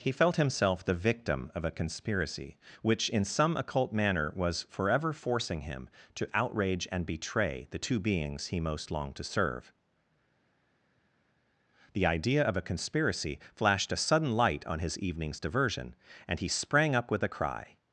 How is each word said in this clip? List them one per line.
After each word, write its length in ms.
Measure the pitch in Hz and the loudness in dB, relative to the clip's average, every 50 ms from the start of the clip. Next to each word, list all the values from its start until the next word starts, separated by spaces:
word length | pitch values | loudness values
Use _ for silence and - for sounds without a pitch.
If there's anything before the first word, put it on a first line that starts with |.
He 100 | - 139 | 0 -2
felt 260 | 131 - 165 175 170 | 2 4 4 4 6
himself 460 | - 151 135 - - 107 95 92 90 - | 4 2 2 4 2 2 2 2 2 0
the 120 | - 92 | 0 0
victim 560 | 87 90 113 117 117 - - 73 67 62 - - | 2 2 2 0 2 0 -2 -2 -2 -2 -6 -6
of 100 | 90 80 | -4 -4
a 60 | 82 | -4
conspiracy 880 | - - 82 78 - - _ - 104 95 82 73 - - 69 69 - _ _ - - - | -2 -2 -4 -4 -4 -6 _ -2 0 0 0 -2 -4 -10 -10 -12 -14 _ _ -20 -20 -2
which 260 | - 110 113 - - - | 2 2 2 4 2 0
in 140 | 120 107 98 | 2 2 2
some 320 | - - - 151 160 165 | 2 2 2 2 2 2
occult 380 | - - - - 139 131 - 107 | -2 -4 0 0 0 0 2 0
manner 400 | 107 104 101 95 80 76 76 - | 2 2 2 2 2 0 0 -2
was 300 | 92 90 87 85 - - | 0 0 0 0 -2 -6
forever 460 | _ - - 95 98 117 139 156 160 147 | _ -4 -2 2 2 2 2 0 -2 -6
forcing 480 | - - 127 123 117 - - 95 78 | -4 -2 -2 -2 -2 -2 -2 -4 -6
him 280 | 71 78 71 65 64 - _ - - _ _ | -4 -6 -8 -8 -10 -14 _ -20 -20 _ _
to 120 | - 113 - - | -6 -6 -2 0
outrage 540 | 107 120 123 - 107 98 95 92 90 - - | 0 0 0 0 0 2 2 0 -2 -2 -4
and 140 | 95 90 85 | -4 -4 -2
betray 640 | 82 104 - - - - 113 104 80 67 64 69 - | -2 -4 -6 -6 -4 0 0 0 0 -2 -6 -10 -10
the 80 | - | -8
two 220 | 85 - - 131 110 | -8 -4 -2 -2 0
beings 480 | 90 110 101 85 76 73 71 73 - | 2 0 0 0 0 -2 -4 -8 -6
he 120 | - - 87 | -4 -2 -2
most 300 | 80 80 78 76 - - | 0 0 -2 -4 -4 -6
longed 260 | 87 78 71 69 - | -4 -4 -4 -6 -8
to 60 | - 73 | -10 -10
serve. 480 | - - 110 95 71 62 62 - - _ _ _ _ _ _ _ _ _ _ _ _ _ _ _ _ _ _ _ _ _ _ _ _ _ _ _ _ _ _ _ _ _ _ _ _ _ _ _ _ _ _ - - _ | -4 0 0 0 0 -2 -6 -10 -16 _ _ _ _ _ _ _ _ _ _ _ _ _ _ _ _ _ _ _ _ _ _ _ _ _ _ _ _ _ _ _ _ _ _ _ _ _ _ _ _ _ _ -20 -6 _
The 100 | 101 90 | 4 4
idea 400 | 82 82 82 78 117 135 147 143 | 4 4 4 2 2 2 4 2
of 140 | - 92 | 2 0
a 100 | 95 - | 0 -2
conspiracy 720 | - 95 82 - - - 156 156 120 87 - - 80 69 - - - _ | -2 -4 -4 -4 -2 -2 0 0 0 0 -2 -4 -6 -6 -8 -12 -20 _
flashed 380 | - 110 104 98 95 - - 90 | 2 2 4 4 4 0 -2 -2
a 40 | |
sudden 360 | - - - 156 160 160 135 110 | -4 2 2 2 2 4 2 2
light 340 | 110 120 101 76 69 - | 2 2 2 2 -2 -4
on 140 | - 85 80 | -6 -4 -2
his 180 | 85 80 - - | -2 -4 -4 -4
evening's 400 | 101 90 82 80 80 76 76 - | -4 -4 -2 -2 -4 -4 -4 -6
diversion, 560 | - 80 - 127 139 113 - - 64 62 - _ _ - - - - | -6 -2 0 0 0 0 -2 -4 -8 -12 -14 _ _ -20 -20 -20 -6
and 140 | - 92 - | -4 -4 -2
he 80 | 98 87 | -2 -2
sprang 480 | - - - _ - 147 156 151 135 | -2 -4 -2 _ 2 4 4 4 2
up 160 | 120 120 - 107 | 0 2 0 0
with 100 | 104 107 | 0 0
a 60 | 98 | -2
cry. 480 | - - 80 71 62 55 - - - _ _ _ | -2 -2 -2 -2 -2 -6 -12 -16 -20 _ _ _